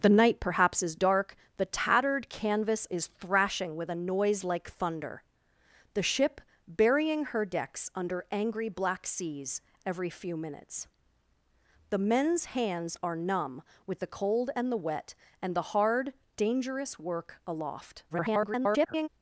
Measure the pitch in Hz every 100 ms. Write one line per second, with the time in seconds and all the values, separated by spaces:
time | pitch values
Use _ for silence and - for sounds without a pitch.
0 | 208 208 233 - 185 175 180 - 175 160
1 | 190 190 196 - _ - 190 - - 240
2 | 277 277 - - 214 208 214 220 - 180
3 | - _ 175 190 196 - 175 156 165 170
4 | 180 190 208 208 180 175 - - 175 160
5 | 147 - _ _ _ _ _ - _ 208
6 | - - 285 - - _ - 165 220 277
7 | 311 311 277 226 208 170 131 - - -
8 | 180 180 - 202 220 220 226 180 185 185
9 | - - 175 143 135 - _ _ 196 175
10 | 175 - 180 160 160 143 - - - _
11 | _ _ _ _ _ _ _ _ _ 202
12 | 202 240 302 339 - 262 220 170 170 -
13 | 175 165 175 190 143 131 - - - 185
14 | - - 202 226 247 - 247 233 160 151
15 | - - - _ 185 175 - 208 214 240
16 | 269 - _ - 214 254 254 262 277 -
17 | 160 170 - - - 160 151 - - -
18 | _ 165 - 214 208 240 254 214 311 311
19 | 311 _